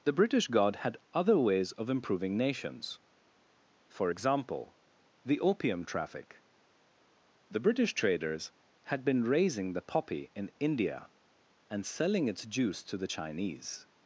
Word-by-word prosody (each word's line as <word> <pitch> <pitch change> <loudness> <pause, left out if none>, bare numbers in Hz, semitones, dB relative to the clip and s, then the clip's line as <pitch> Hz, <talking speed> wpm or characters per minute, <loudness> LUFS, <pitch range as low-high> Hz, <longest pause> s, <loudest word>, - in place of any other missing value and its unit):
The 145 - +3
British 220 - +5
God 100 -4 +4
had 120 -3 -3 0.2
other 180 +7 +6
ways 95 -1 +3
of 110 +2 -6
improving 95 -7 -1
nations 130 - -2 0.9
for - - -1
example, 135 +8 -1 0.5
the 145 +3 +2
opium 180 - +2
traffic. - - -7 1.1
The - - -2
British 225 +2 +3
traders 80 0 0 0.3
had 140 -2 -3
been 130 -3 +3
raising 125 - +2
the - - -3
poppy 70 - -3
in 100 -2 -7
India 150 +1 0 0.6
and 100 -2 -4
selling 180 +3 +1
its - - -5
juice 110 +4 -1
to 100 - -7
the 95 - -3
Chinese. 80 +2 -6
125 Hz, 130 wpm, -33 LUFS, 95-155 Hz, 1.1 s, other